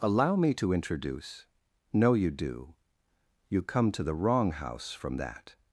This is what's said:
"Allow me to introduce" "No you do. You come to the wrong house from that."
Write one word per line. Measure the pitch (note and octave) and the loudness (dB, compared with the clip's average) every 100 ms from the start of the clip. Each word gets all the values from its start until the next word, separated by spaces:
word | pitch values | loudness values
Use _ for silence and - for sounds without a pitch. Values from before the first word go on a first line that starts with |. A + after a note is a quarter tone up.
"Allow | G#2+ G#2+ D3 | 2 4 4
me | G3 E3 | 4 2
to | B2 G2 | 2 2
introduce" | F2 - D#2+ C#2 C2+ - - - _ _ _ _ | 0 0 -4 -4 -6 -10 -18 -20 _ _ _ _
"No | G#2+ A#2 | 4 4
you | A#2 F2+ | 4 2
do. | C#2 C#2+ A#1+ C2 - _ _ _ _ _ _ _ | 0 -6 -6 -14 -20 _ _ _ _ _ _ _
You | F#2+ | -2
come | F2+ B2+ A2+ | 0 2 2
to | - | 0
the | D#2 | -4
wrong | D#2 G#2 B2+ G2+ | 0 0 2 0
house | D2 B1+ A#1 - | -2 -8 -10 -12
from | - C#2 | -10 -6
that." | C2 B1+ A1 - _ _ | -6 -6 -10 -20 _ _